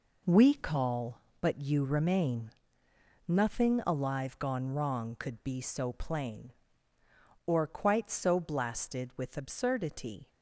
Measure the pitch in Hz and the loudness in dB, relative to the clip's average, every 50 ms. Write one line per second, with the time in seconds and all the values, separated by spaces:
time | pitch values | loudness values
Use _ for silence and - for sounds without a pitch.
0 | _ _ _ _ _ 180 175 202 247 277 285 - - - 156 139 131 123 120 120 | _ _ _ _ _ 6 8 10 10 8 6 2 -4 -2 0 0 2 0 0 -2
1 | 120 120 117 - _ _ _ _ - 165 - 139 143 135 147 143 139 131 147 147 | -4 -6 -8 -12 _ _ _ _ 0 0 0 0 -2 0 2 2 2 2 0 0
2 | 156 175 185 190 170 135 120 117 113 110 - _ _ _ _ _ _ _ _ _ | 2 2 2 2 2 0 -2 -2 -6 -8 -14 _ _ _ _ _ _ _ _ _
3 | _ _ _ _ _ - 170 190 214 220 - - 240 240 240 240 - - 165 143 | _ _ _ _ _ 0 2 2 2 2 2 2 2 2 2 2 0 0 0 0
4 | 139 135 135 135 131 135 - _ - 135 131 127 127 131 135 147 147 143 131 120 | 0 -2 -2 -2 -4 -6 -6 _ -4 -2 -2 -2 -2 -2 -2 -2 -2 0 -2 -2
5 | 113 113 117 _ - 135 120 110 _ 139 131 131 127 - - - 131 123 123 _ | -4 -6 -8 _ -8 -10 -10 -6 _ -6 -6 -6 -8 -8 -6 -4 -4 -4 -4 _
6 | - - 160 151 139 120 107 110 113 131 - _ _ _ _ _ _ _ _ _ | -6 -4 -4 -4 -4 -4 -8 -10 -14 -18 -20 _ _ _ _ _ _ _ _ _
7 | _ _ _ _ - _ _ _ _ - 170 165 156 151 - - - 208 208 233 | _ _ _ _ -20 _ _ _ _ 0 2 2 0 0 -6 -2 0 2 2 2
8 | 220 - - - - 185 175 180 165 - 151 139 123 117 113 - - - - 127 | 0 -4 -10 -2 2 2 2 2 0 -2 -2 -2 -2 -2 -4 -8 -8 -6 -6 -8
9 | 127 127 - - 131 - - 151 139 - - - - 247 262 240 185 147 - - | -8 -8 -6 -6 -8 -6 -6 -10 -10 -10 -8 -2 -2 -2 0 0 -4 -6 -6 -8
10 | - 117 104 - - _ _ _ | -10 -10 -10 -10 -16 _ _ _